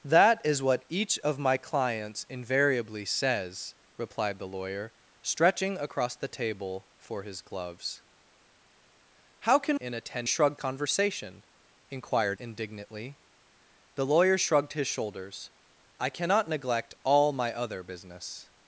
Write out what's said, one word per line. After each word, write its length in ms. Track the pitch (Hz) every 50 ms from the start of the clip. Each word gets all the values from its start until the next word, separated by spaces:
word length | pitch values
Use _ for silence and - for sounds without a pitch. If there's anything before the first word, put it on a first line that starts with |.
| -
"That 380 | 139 151 170 196 220 233 - -
is 200 | 151 147 135 135
what 200 | 131 127 127 - _
each 300 | 160 190 214 - - -
of 180 | - 151 143
my 200 | 131 143 131 131
clients 680 | 131 - - - 143 131 123 113 110 107 107 107 - -
invariably 760 | - 131 127 120 110 131 135 143 143 135 123 117 110 107 107 101
says," 720 | - - - 143 131 123 104 92 90 92 - - - - _ _ _ _
replied 420 | - 120 110 - - 107 104 98 95
the 80 | 98
lawyer, 460 | 95 98 95 92 95 98 98 107 113 _ _ _ _ _ _
stretching 560 | - - - - 160 180 190 - 190 196 196
across 380 | 160 143 147 - 143 123 123 -
the 120 | - -
table 600 | 131 - - 120 113 104 95 98 95 92 95 - _ _
for 240 | _ - - 113 101
his 220 | 98 104 95 - -
gloves. 580 | - 101 92 90 87 87 90 - - - - _ _ _ _ _ _ _ _ _ _ _ _ _ _ _ _ _ _ _ _ _ _ _ _ _ _ _ _
"How 180 | - 220 254 285
can 200 | - - 294
in 200 | 285 127 123 120
a 60 | 117
ten 280 | - - - 127 120
shrugged' 360 | 120 - - 156 143 -
conversation?" 880 | - - 131 135 131 147 139 - - 202 202 - - - 95 92 98 - _ _ _ _ _ _ _ _ _
inquired 500 | 135 131 - - 131 120 107 101 98 -
Indignantly. 840 | 127 117 110 113 110 104 107 104 104 _ 110 107 113 135 143 _ _ _ _ _ _ _ _ _ _ _ _ _ _ _ _
The 120 | - 135
lawyer 300 | 135 147 165 185 190 190
shrugged 360 | 185 - - 165 147 147 -
his 160 | - 151 139 -
shoulders. 640 | - - 113 104 95 95 92 98 - - - - _ _ _ _ _ _ _ _ _ -
"I 100 | 123 139
cannot 380 | - - 175 170 196 220 208 160
neglect 460 | 160 143 135 127 120 117 - - - _ _
all 260 | 131 143 143 147 147
my 240 | 139 131 123 117 107
other 300 | 117 123 110 104 92 87
business." 680 | 92 92 87 95 92 87 90 - - - - - _ _ _ _